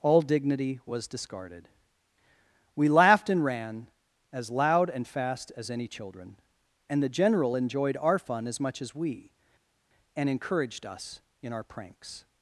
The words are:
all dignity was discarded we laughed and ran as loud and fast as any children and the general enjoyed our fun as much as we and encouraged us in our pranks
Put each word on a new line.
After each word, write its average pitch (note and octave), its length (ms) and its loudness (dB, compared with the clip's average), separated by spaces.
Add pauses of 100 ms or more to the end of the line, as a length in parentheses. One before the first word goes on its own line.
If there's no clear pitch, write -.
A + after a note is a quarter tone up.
all D#3 200 6
dignity C3+ 640 0
was A#2 220 -8
discarded F#2 600 -12 (1040)
we D3 140 4
laughed F3+ 400 8
and F#3 140 2
ran A#2 440 -4 (460)
as B2 160 -6
loud D#3 400 2
and B2+ 180 -6
fast B2+ 480 -6
as A#2 140 -10
any A#2+ 180 -6
children F#2+ 500 -14 (520)
and C#3+ 140 2
the C3+ 60 0
general E3 460 2
enjoyed C3+ 440 0
our D#3+ 200 2
fun A#2 300 -6
as A#2 120 -8
much C3+ 200 -4
as B2+ 160 -10
we C3 360 -8 (840)
and C#3+ 120 -2
encouraged C3+ 560 -4
us - 360 -14 (200)
in A#2+ 120 -10
our A2+ 100 -6
pranks - 600 -16 (160)